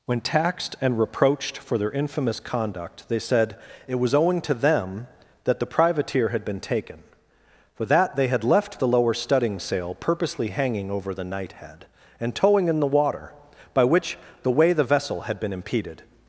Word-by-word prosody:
When 120 -1 -1
taxed 165 +9 0
and 125 -3 +1
reproached 135 +5 +1
for 120 - -3
their 105 0 -2
infamous 140 -4 -2
conduct, 90 -8 -6
they 115 - -1
said 115 -2 +1 0.3
it 130 - -3
was 125 +2 +1
owing 170 +4 +3
to 150 - 0
them 120 -6 0 0.4
that 125 - +1
the 120 - -1
privateer 145 -7 +2
had 115 -2 -3
been 100 -2 -5
taken, - - -5 0.7
for - - -4
that - - +3
they 135 -1 +2
had 125 -3 0
left 205 - +2
the 130 - +2
lower 120 -1 +3
studding 120 -4 0
sail 90 +1 -4
purposely 170 - -2
hanging 110 -7 -2
over 100 -1 -4
the 95 0 -7
night 95 -1 -7
head, - - -18 0.3
and 115 +1 -3
towing 200 -2 +4
in 160 -2 +2
the 145 - +3
water, 145 +1 +1 0.4
by 130 - +5
which 165 +9 +2 0.2
the 130 - +2
way 160 +6 +5
the 155 -4 +3
vessel 145 +2 0
had 110 - -5
been 105 -2 -4
impeded. 90 -1 -5
125 Hz, 185 wpm, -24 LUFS, 110-145 Hz, 0.7 s, by